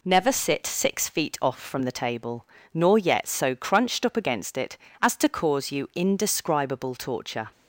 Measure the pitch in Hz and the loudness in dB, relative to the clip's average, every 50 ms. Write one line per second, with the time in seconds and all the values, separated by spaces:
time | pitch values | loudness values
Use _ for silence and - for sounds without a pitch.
0 | _ 185 185 185 185 254 269 - - - 151 - - - - - - - - - | _ 6 4 6 6 4 0 2 0 0 -2 -2 -2 -6 -4 0 0 -2 0 -2
1 | - - - 170 151 - - - - 135 - - - - - 139 127 127 - - | -6 -2 -2 -2 -2 -2 -2 0 0 0 0 -2 -12 -8 -4 -4 -4 -4 -4 -4
2 | 131 120 120 117 - 120 117 117 - _ - - - _ - 165 170 180 208 220 | -4 -4 -4 -4 -6 -8 -10 -10 -12 _ -20 -20 -20 _ -2 2 4 6 6 6
3 | 185 165 127 - - - - - 151 131 131 - - - 190 202 254 226 - - | 4 4 2 2 0 -4 -2 0 0 0 0 -2 -2 2 2 4 4 2 0 -2
4 | - 233 - 233 190 139 123 101 - - - 131 127 - - _ - - - - | -2 0 -2 -2 -2 -2 -4 -4 -6 -8 -6 -6 -8 -8 -10 _ -20 -20 -4 0
5 | - 240 - - - 294 - - - 156 143 139 - - 143 139 139 - _ - | 0 0 2 2 0 0 0 0 0 0 0 0 -2 -4 -4 -6 -6 -4 _ 0
6 | 180 190 196 190 214 190 - - - - 160 147 139 131 135 127 - 131 127 - | 0 0 2 2 0 0 -2 -2 0 0 0 0 0 -2 -4 -4 -4 -6 -6 -6
7 | - 143 123 - - - - 113 110 - _ _ _ | -6 -6 -6 -6 -6 -8 -8 -8 -8 -8 _ _ _